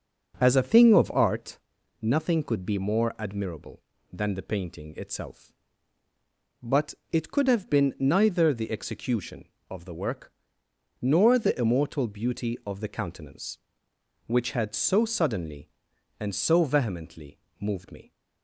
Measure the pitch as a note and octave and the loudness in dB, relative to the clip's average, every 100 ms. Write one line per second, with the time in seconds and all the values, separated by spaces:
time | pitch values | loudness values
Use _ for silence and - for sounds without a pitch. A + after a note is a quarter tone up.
0 | _ _ _ - B2+ C3 A#2 A3+ A#3 G3 | _ _ _ 2 4 4 6 6 8 6
1 | G#2 C#3 G#2 A2+ - - _ _ _ _ | 4 2 2 0 -8 -20 _ _ _ _
2 | A2 D3 E3 E3 D3+ G#2+ F#2 G2+ G2 A2 | 0 0 2 -2 0 -4 0 -2 0 0
3 | A#2 - G#2 G2+ F#2+ D#2+ - - _ _ | 0 -2 -6 -4 -4 -6 -12 -18 _ _
4 | _ F2 G#2 F#2+ - G#2 F2 - D#2 D#2 | _ -4 -2 -2 -2 -4 -4 -8 -12 -10
5 | G2+ - D2 - - _ _ _ _ _ | -10 -8 -8 -12 -20 _ _ _ _ _
6 | _ _ _ _ _ _ A#2+ C#3 D3+ - | _ _ _ _ _ _ -2 -2 -2 -14
7 | _ D#3+ - - C4 A#3 - C#3+ C#3 - | _ -4 -2 0 2 0 2 2 2 2
8 | C3+ F3 A3 F3 D#3+ A#2+ A2 A2 - G#2+ | 2 4 2 4 2 2 -4 -4 -6 -8
9 | - A2+ - D2+ - _ _ F#2 F2 E2 | -2 -2 -2 -14 -16 _ _ -12 -8 -6
10 | G2+ C3+ - _ _ _ _ _ _ _ | -4 -6 -14 _ _ _ _ _ _ _
11 | B2+ D#3 A3 B3 - - A2+ B2 D3 - | 2 4 6 4 2 0 2 2 0 -2
12 | A#2 G2+ A#2+ A#2+ A#2+ A#2 - G2 G#2 - | -4 -2 -4 -2 -6 -6 -8 -6 -6 -4
13 | F#2 D#2 D2 - - - _ _ _ _ | -6 -6 -16 -14 -16 -16 _ _ _ _
14 | _ _ - B2 B2 B2+ A2 - - G3 | _ _ -2 -2 0 -4 -4 -4 0 0
15 | A3+ - D#3 G#2 D#2+ D2 - _ _ _ | 0 -2 -2 -2 -6 -10 -14 _ _ _
16 | _ _ G#2 - - E3+ D3 C#3+ A#2 F2 | _ _ -6 -4 0 2 2 0 0 -4
17 | D#2+ - D2 _ _ _ G2+ G2 - - | -10 -12 -16 _ _ _ -4 -4 -8 -16
18 | - _ _ _ | -16 _ _ _